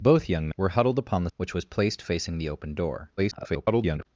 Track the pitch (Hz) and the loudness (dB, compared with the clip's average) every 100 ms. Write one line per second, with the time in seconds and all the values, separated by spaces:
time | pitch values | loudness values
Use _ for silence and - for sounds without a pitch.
0 | 107 160 - 82 78 78 95 117 120 131 | 6 4 4 -2 -2 0 0 4 2 2
1 | - 95 87 - 92 90 - - 104 - | 0 0 0 -4 -4 -4 -4 0 0 -2
2 | - 85 - 82 78 73 76 76 85 65 | -4 -4 -2 -4 -4 -6 -8 -4 -4 -4
3 | - - 98 - - 71 - 113 98 76 | -10 -2 -2 -2 -4 0 2 2 2 -2
4 | - | -6